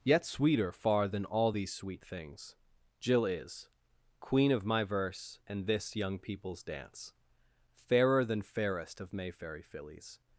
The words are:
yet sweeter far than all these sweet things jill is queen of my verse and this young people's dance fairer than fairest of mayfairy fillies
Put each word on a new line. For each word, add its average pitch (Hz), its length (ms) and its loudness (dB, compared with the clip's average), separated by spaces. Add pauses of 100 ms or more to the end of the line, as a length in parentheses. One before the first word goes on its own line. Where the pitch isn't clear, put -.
yet 151 220 4
sweeter 131 460 4
far 104 360 2
than 101 180 -2
all 110 260 2
these 104 240 -2
sweet 95 300 -8
things 80 520 -12 (440)
jill 117 260 4
is 82 420 -6 (520)
queen 139 320 4
of 107 140 2
my 110 180 0
verse 95 640 -4
and 98 200 -4
this 107 280 -2
young 98 240 -2
people's 92 440 -8
dance - 500 -12 (600)
fairer 127 520 4
than 107 180 0
fairest 95 560 -4
of 95 140 -10
mayfairy 85 500 -8
fillies 76 560 -14 (200)